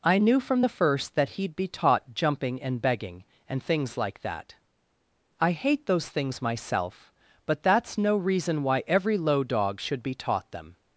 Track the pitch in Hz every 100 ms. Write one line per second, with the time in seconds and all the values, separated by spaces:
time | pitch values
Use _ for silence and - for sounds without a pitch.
0 | 165 196 208 262 - 254 240 - 160 139
1 | - - 143 - 190 156 190 - 156 123
2 | - 113 160 143 131 127 135 123 131 117
3 | 98 90 - _ _ 131 - 160 131 -
4 | 104 - 104 82 - - _ _ _ _
5 | _ _ _ _ 165 165 277 294 - 180
6 | - 151 139 127 120 117 - 98 90 -
7 | - _ _ _ - 151 190 214 - -
8 | 208 208 185 185 175 156 135 131 - 185
9 | 190 208 156 143 127 117 101 101 - 135
10 | 131 127 - 98 - 85 80 87 _